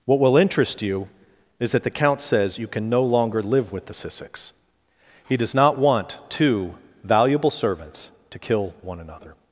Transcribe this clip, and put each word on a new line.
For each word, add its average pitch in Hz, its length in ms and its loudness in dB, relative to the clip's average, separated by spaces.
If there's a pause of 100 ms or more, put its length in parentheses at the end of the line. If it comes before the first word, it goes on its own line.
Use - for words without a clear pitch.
What 139 140 4
will 135 180 6
interest 160 440 2
you 98 260 -4 (520)
is 120 140 -2
that 123 100 0
the 120 80 -2
count 143 300 0
says 101 360 0
you 110 120 -8
can 110 220 -6
no 123 140 2
longer 117 400 0
live 107 300 0
with 95 140 -8
the 104 60 -14
Sisseks. - 600 -12 (760)
He 131 100 0
does 117 180 -2
not 139 220 4
want 131 420 0 (100)
two 104 460 0 (280)
valuable 131 460 2
servants 82 640 -6 (180)
to - 100 -16
kill 101 420 -2
one 87 180 -12
another. 78 380 -20 (140)